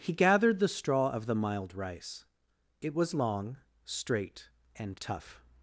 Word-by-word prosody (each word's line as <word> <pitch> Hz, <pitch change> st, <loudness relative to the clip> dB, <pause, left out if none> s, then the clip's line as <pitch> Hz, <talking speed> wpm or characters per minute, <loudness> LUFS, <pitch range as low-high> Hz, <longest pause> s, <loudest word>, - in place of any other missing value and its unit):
He 180 Hz, -, -2 dB
gathered 200 Hz, +6 st, +7 dB
the 200 Hz, +1 st, +4 dB
straw 135 Hz, -9 st, +1 dB
of 115 Hz, 0 st, -6 dB
the 115 Hz, -, +1 dB
mild 100 Hz, -4 st, -3 dB
rice. 95 Hz, -3 st, -9 dB, 0.6 s
It 155 Hz, +1 st, -5 dB
was 170 Hz, 0 st, +1 dB
long, 115 Hz, -4 st, -2 dB, 0.3 s
straight -, -, -4 dB, 0.3 s
and 100 Hz, -4 st, -9 dB
tough. -, -, -8 dB
130 Hz, 150 wpm, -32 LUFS, 105-170 Hz, 0.6 s, gathered